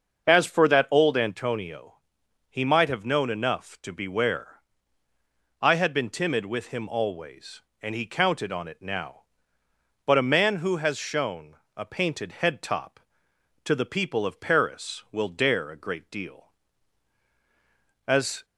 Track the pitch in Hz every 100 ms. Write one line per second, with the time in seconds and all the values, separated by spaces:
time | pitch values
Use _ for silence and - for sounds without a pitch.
0 | _ _ - 175 170 - 156 139 135 143
1 | 156 127 110 95 123 113 87 73 62 _
2 | _ _ _ _ _ 135 131 156 160 120
3 | 110 147 131 107 123 92 - - - 92
4 | 95 95 120 82 - - _ _ _ _
5 | _ _ _ _ _ _ 135 165 180 139
6 | 120 - 175 123 98 120 - 123 110 117
7 | 110 85 76 65 - - _ _ 107 113
8 | 110 - 185 156 101 90 82 80 92 98
9 | 73 - _ _ _ _ _ _ _ _
10 | - 139 127 156 214 196 185 175 156 139
11 | - 151 127 85 76 - _ - 104 -
12 | 180 147 95 - 175 139 - 92 65 _
13 | _ _ _ _ _ _ - 139 - 196
14 | 190 117 101 - - 165 98 - - -
15 | _ 107 104 87 135 107 73 78 101 85
16 | _ 104 87 65 _ _ _ _ _ _
17 | _ _ _ _ _ _ _ _ _ _
18 | - 135 127 - -